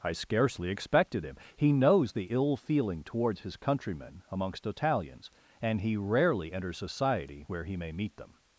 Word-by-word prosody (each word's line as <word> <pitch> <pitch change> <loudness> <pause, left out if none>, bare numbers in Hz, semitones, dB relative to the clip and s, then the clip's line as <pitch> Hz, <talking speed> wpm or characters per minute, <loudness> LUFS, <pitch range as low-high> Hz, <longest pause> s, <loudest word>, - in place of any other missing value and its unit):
"I - - -1
scarcely 90 +1 +1
expected 95 +1 +2
him. - - -11 0.2
He 145 0 +5
knows 140 - +6
the 100 -5 -4
ill 135 +3 +2
feeling 110 - -1
towards 115 0 -1
his 95 - -10
countrymen 95 - -4
amongst 95 -1 -5
Italians, - - -2 0.3
and 110 -3 0
he 110 +1 0
rarely 105 - +2
enters 95 -3 -6
society 80 - -2
where 85 -1 -6
he 95 0 -6
may 85 -2 -7
meet 105 +5 -6
them." - - -17
100 Hz, 170 wpm, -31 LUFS, 90-130 Hz, 0.3 s, knows